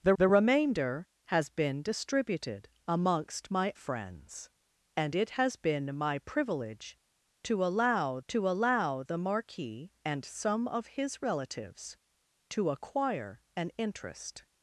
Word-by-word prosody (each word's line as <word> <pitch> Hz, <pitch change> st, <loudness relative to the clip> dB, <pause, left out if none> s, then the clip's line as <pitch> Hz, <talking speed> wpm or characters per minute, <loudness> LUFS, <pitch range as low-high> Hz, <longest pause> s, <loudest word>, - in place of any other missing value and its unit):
The 195 Hz, +1 st, +8 dB
the 185 Hz, +1 st, +7 dB
remainder 200 Hz, -, +5 dB, 0.2 s
has 165 Hz, -5 st, +2 dB
been 145 Hz, -1 st, -1 dB
distributed 195 Hz, -, -1 dB, 0.2 s
amongst 170 Hz, +2 st, +1 dB
my 190 Hz, +1 st, +2 dB
friends, 95 Hz, -, -8 dB, 0.5 s
and 155 Hz, +1 st, 0 dB
it 215 Hz, +4 st, +2 dB
has 260 Hz, -1 st, +2 dB
been 140 Hz, -4 st, -1 dB
my 150 Hz, -1 st, 0 dB
privilege 140 Hz, -, -3 dB, 0.5 s
to 220 Hz, -5 st, +2 dB
allow 185 Hz, -, +3 dB
to 220 Hz, -5 st, +2 dB
allow 200 Hz, -, +3 dB
the 170 Hz, +5 st, -4 dB
Marquis 180 Hz, -, -4 dB
and 145 Hz, -4 st, -2 dB
some 215 Hz, +2 st, -1 dB
of 235 Hz, 0 st, -3 dB
his 275 Hz, 0 st, -4 dB
relatives -, -, -5 dB, 0.5 s
to 205 Hz, -8 st, +1 dB
acquire 180 Hz, -, -2 dB
an 175 Hz, -1 st, -3 dB
interest. 220 Hz, -3 st, -6 dB
180 Hz, 125 wpm, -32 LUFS, 145-225 Hz, 0.5 s, The